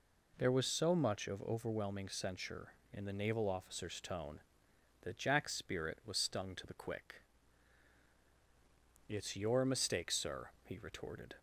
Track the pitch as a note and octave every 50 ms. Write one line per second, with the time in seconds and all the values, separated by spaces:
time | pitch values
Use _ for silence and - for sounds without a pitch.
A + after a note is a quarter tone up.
0 | _ _ _ _ _ _ - - B2+ B2+ B2+ C3 B2+ - - - D#3 E3 F3+ F3
1 | C#3+ A2 G#2 - - - G2 G2 - - A2+ A2+ A2+ A2+ A2 A2 G#2 G2+ G2+ G2
2 | F#2+ F#2+ - - - G2 F#2 - - - - G2 - - - - - - - G#2
3 | G2+ G2+ G2 G2+ G2+ A2 A2 A2+ G#2+ G2 F#2 F#2 - - - - F#2 E2+ - -
4 | - - F#2+ F2 D2+ D2 D2+ D2+ - _ - _ - _ - - _ _ _ -
5 | - - F#2+ - - C3 C#3 D3 - - - - - - G2 E2+ D#2+ D#2+ - -
6 | - - F#2+ - - - - G#2 F#2+ F#2+ F#2 - - - - - - - E2+ -
7 | - _ - - - _ _ - _ - _ - - - - - - - - -
8 | - - _ _ _ - _ _ _ _ - - - - - - - - _ -
9 | - - G#2+ G2+ - - - G2 G2+ A2 A#2+ C3 C3 C3 C3 - - - G#2+ F2+
10 | E2+ - - - - D#2 C#2 B1+ A#1 - - - - - F#2+ - - D#2 - -
11 | - - - - - - - -